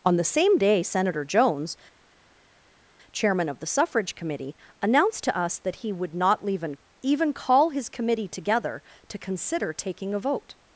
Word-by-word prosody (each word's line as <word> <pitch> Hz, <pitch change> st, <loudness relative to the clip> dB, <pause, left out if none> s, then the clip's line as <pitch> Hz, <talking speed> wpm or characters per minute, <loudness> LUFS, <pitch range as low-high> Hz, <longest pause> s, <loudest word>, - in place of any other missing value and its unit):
On 180 Hz, -1 st, +5 dB
the 175 Hz, -, +2 dB
same 355 Hz, -, +5 dB
day 205 Hz, -, +4 dB
Senator 180 Hz, -3 st, -1 dB
Jones, 165 Hz, -, +2 dB, 1.3 s
Chairman 185 Hz, -7 st, +1 dB
of 140 Hz, -, -8 dB
the 160 Hz, -, -10 dB
Suffrage 235 Hz, -, +1 dB
Committee, 145 Hz, -3 st, -7 dB, 0.3 s
announced 285 Hz, -, +3 dB
to 255 Hz, -8 st, 0 dB
us 175 Hz, 0 st, -1 dB
that 185 Hz, -1 st, -5 dB
he 220 Hz, -3 st, -6 dB
would 180 Hz, -3 st, -6 dB
not 190 Hz, +3 st, +2 dB
even 165 Hz, -7 st, -4 dB, 0.2 s
even 290 Hz, +3 st, +1 dB
call 270 Hz, +6 st, +4 dB
his 280 Hz, -5 st, -5 dB
Committee 230 Hz, -4 st, -2 dB
together 210 Hz, +6 st, -2 dB, 0.3 s
to 205 Hz, -, -8 dB
consider 190 Hz, -, -3 dB
taking 195 Hz, +4 st, -6 dB
a 205 Hz, -, -1 dB
vote. 275 Hz, +6 st, -4 dB
200 Hz, 160 wpm, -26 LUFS, 175-255 Hz, 1.3 s, On